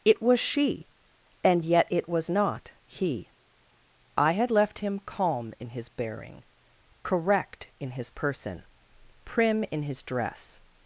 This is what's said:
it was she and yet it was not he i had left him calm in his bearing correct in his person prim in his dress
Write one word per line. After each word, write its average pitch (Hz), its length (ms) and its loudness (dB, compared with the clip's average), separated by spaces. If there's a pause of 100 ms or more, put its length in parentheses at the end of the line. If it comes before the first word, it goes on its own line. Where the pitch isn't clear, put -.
it 214 180 6
was 240 180 6
she 254 480 0 (560)
and 175 220 4
yet 170 240 4
it 175 180 0
was 170 220 -2
not 175 440 -2 (120)
he 139 440 -6 (880)
i 151 160 4
had 233 180 0
left 208 280 2
him 196 200 -4
calm 131 600 -4
in 117 100 -10
his 117 200 -8
bearing 110 540 -8 (600)
correct 180 760 -2
in 131 120 -8
his 123 200 -8
person 110 520 -4 (600)
prim 220 460 2
in 151 120 -2
his 143 200 -6
dress - 580 -4 (240)